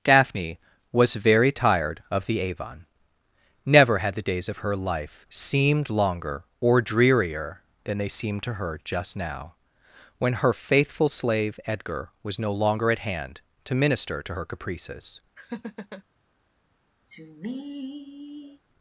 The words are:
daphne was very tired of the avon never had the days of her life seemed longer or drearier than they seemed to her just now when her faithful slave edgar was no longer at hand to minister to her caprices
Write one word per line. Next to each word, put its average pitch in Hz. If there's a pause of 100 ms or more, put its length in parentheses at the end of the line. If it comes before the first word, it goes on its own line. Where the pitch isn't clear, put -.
daphne 107 (340)
was 120
very 113
tired 90
of 98
the 110
avon 92 (800)
never 135
had 98
the 107
days 90
of 104
her 101
life 87
seemed 143
longer 87 (160)
or 120
drearier 104 (220)
than 101
they 101
seemed 104
to 123
her 87
just -
now 80 (640)
when 127
her 120
faithful 143
slave 110
edgar 85 (140)
was 104
no 107
longer 107
at 113
hand 78 (240)
to 131
minister 127
to 92
her 90
caprices - (3500)